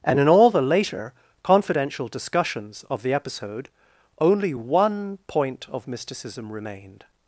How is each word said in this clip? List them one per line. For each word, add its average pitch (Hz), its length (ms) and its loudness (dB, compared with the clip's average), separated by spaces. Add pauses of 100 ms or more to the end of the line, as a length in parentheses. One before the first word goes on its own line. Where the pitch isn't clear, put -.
And 139 160 2
in 143 80 4
all 202 220 8
the 202 120 2
later 131 520 -2 (300)
confidential 147 640 2
discussions 117 840 -6
of 123 120 -4
the 127 120 -2
episode 120 560 -8 (500)
only 190 340 2
one 196 760 -2
point 135 440 -2
of 131 160 -8
mysticism 117 640 -12
remained. 101 540 -14 (220)